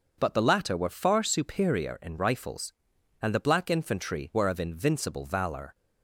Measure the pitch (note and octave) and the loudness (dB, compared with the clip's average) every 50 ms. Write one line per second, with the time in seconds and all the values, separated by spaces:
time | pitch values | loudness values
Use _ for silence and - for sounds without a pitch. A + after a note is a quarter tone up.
0 | _ _ _ _ C#3 A#2+ _ A2+ A2 C#3 F3+ G3+ - - F#2+ E2+ F2+ F2 - - | _ _ _ _ -2 2 _ 4 4 4 4 2 2 -2 -2 0 0 -2 -4 0
1 | - F3+ G#3 A3 G#3 - - E3 D3 - - - G3 F3+ C3+ F2+ D2 B1+ A#1+ - | 2 2 4 4 2 2 0 0 0 -2 -2 0 2 2 2 2 0 -2 -6 -8
2 | - E2+ D#2+ D#2+ F#2 A2 C3 - - - A1 - - - _ _ _ _ _ _ | -8 -10 -4 0 0 0 0 0 -4 -10 -8 -8 -10 -12 _ _ _ _ _ _
3 | _ _ _ _ - A2 G#2 G#2 _ C#3+ D#3 F3+ - - E3+ E3 D#3 - A2 F#2 | _ _ _ _ -2 0 0 2 _ 4 2 2 2 0 0 0 2 0 -2 -2
4 | - - F2+ D#2 C#2 - - A2 G2+ F#2+ F#2 E2+ E2+ E2+ E2 D#2+ F#2+ D3 D#3+ C#3 | -2 -4 -4 -4 -6 -2 0 2 2 2 2 0 -2 -4 -4 0 0 0 0 0
5 | - - D#2 C#2+ C#2 C2+ F#2+ F#2+ F#2 E2+ D2 C2+ C#2 C2+ - _ _ _ _ _ | -2 -6 -6 -6 -6 -2 -2 -2 0 -2 -4 -6 -10 -12 -16 _ _ _ _ _